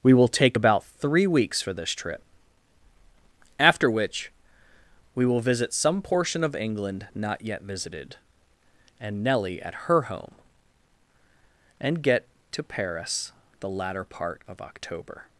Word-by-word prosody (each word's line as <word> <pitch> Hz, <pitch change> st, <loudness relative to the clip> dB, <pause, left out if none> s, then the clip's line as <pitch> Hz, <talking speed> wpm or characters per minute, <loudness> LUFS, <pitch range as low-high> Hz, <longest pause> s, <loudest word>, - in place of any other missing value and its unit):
We 130 Hz, +1 st, +10 dB
will 125 Hz, -1 st, +9 dB
take 125 Hz, +1 st, +5 dB
about 110 Hz, -2 st, +5 dB, 0.2 s
three 170 Hz, +7 st, +4 dB
weeks 170 Hz, -5 st, +2 dB
for 95 Hz, -, -4 dB
this 85 Hz, -2 st, -4 dB
trip, -, -, -6 dB, 1.4 s
after -, -, +7 dB
which 110 Hz, -1 st, -2 dB, 0.8 s
we 125 Hz, -, +2 dB
will 120 Hz, -1 st, +2 dB
visit 120 Hz, 0 st, 0 dB
some 165 Hz, +6 st, +2 dB
portion 175 Hz, -3 st, 0 dB
of 155 Hz, -2 st, 0 dB
England 105 Hz, -2 st, -5 dB
not 105 Hz, 0 st, -5 dB
yet 110 Hz, -4 st, -7 dB
visited, 100 Hz, -3 st, -9 dB, 0.8 s
and 105 Hz, -1 st, -7 dB
Nellie 105 Hz, -9 st, 0 dB
at -, -, -9 dB
her 170 Hz, -2 st, +5 dB
home, 125 Hz, -, -11 dB, 1.5 s
and 155 Hz, +4 st, -1 dB
get 130 Hz, -4 st, +3 dB, 0.3 s
to -, -, -5 dB
Paris -, -, -4 dB, 0.3 s
the 95 Hz, -, -7 dB
latter 95 Hz, 0 st, -5 dB
part -, -, -8 dB
of -, -, -16 dB
October. -, -, -13 dB
120 Hz, 135 wpm, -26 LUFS, 100-145 Hz, 1.5 s, We